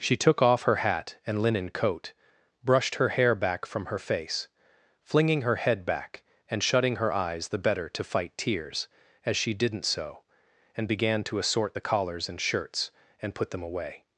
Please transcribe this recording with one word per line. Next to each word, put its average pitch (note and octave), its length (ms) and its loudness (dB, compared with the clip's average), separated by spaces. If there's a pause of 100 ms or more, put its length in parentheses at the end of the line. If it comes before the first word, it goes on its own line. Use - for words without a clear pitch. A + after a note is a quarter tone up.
She - 160 2
took - 240 6
off B2 220 6
her A2 140 4
hat F2+ 400 -2 (100)
and G#2+ 160 0
linen G#2 260 2
coat, - 440 -2 (500)
brushed B2+ 320 2
her B2+ 140 2
hair B2 260 4
back F#2 320 -2
from G2+ 180 -4
her G2 140 -6
face, - 480 -4 (560)
flinging D#3 400 2
her A#2 140 2
head G2+ 280 0
back - 380 -4 (260)
and G#2+ 140 -2
shutting B2+ 320 2
her G#2+ 180 0
eyes E2+ 360 -2
the G#2 100 -2
better F#2 300 0
to - 140 -6
fight F2+ 320 -2
tears, D#2+ 520 -4 (400)
as A2+ 100 0
she A2+ 160 -2
didn't G#2 320 -2
so, D2+ 360 -6 (540)
and A2+ 120 -4
began A2 380 0
to A2 120 -4
assort G#2 380 0
the G2+ 80 -6
collars F2+ 480 -2
and F2+ 120 -10
shirts - 520 -4 (280)
and G2+ 140 -6
put - 160 -4
them F#2 100 -8
away. E2+ 440 -8 (140)